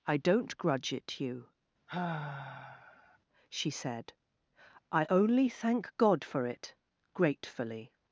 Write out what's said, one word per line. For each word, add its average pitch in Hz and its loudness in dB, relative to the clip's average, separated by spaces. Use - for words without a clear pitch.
"I 151 2
don't 196 2
grudge 135 -2
it - -10
you," 123 -6
she - -4
said, 120 -8
"I 156 4
only 226 6
thank 233 -2
God 202 6
for 123 -2
it - -8
gratefully." 117 -2